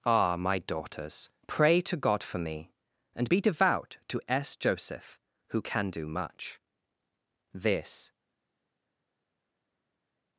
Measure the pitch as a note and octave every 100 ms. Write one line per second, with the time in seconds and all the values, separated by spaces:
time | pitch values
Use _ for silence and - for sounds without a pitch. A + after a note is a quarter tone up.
0 | A#2+ A2+ F#2 F2 F2+ G2 - D#2+ D2+ -
1 | D2+ - - _ - - D3+ E3+ F3 D#3+
2 | B2 G#2 - F#2 D#2+ D#2 D#2+ _ _ _
3 | _ - A#2+ F#3+ G#3 E3 F#3+ G#2 - -
4 | - A#2+ - C3 C#3+ - A#2+ F#2 - -
5 | - - _ _ _ A2+ - A2+ G2+ F2
6 | D#2 D#2+ E2+ - - - _ _ _ _
7 | _ _ _ _ _ F#2+ G#2+ F2+ D2+ -
8 | - _ _ _ _ _ _ _ _ _
9 | _ _ _ _ _ _ _ _ _ _
10 | _ _ _